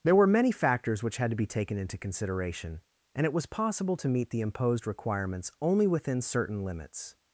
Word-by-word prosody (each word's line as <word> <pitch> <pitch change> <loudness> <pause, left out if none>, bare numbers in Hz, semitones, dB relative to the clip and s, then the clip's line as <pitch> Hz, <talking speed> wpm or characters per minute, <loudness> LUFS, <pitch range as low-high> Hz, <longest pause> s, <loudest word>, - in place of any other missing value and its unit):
There 170 +3 +7
were 200 0 +10
many 230 +5 +6
factors 120 - +1
which 115 -1 -2
had 120 -2 +1
to 115 - -2
be 110 - 0
taken 105 0 -3
into 95 0 -6
consideration, 90 -4 -5 0.3
and 145 +4 +1
it 160 - 0
was 170 -4 0
possible 195 - -1
to 145 - -3
meet 125 -2 0
the 115 - -2
imposed 120 +2 -1
requirements 95 -3 -4
only 190 +7 +4
within 140 -8 0
certain 105 -5 -2
limits. 85 -6 -9
115 Hz, 195 wpm, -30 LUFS, 100-160 Hz, 0.3 s, were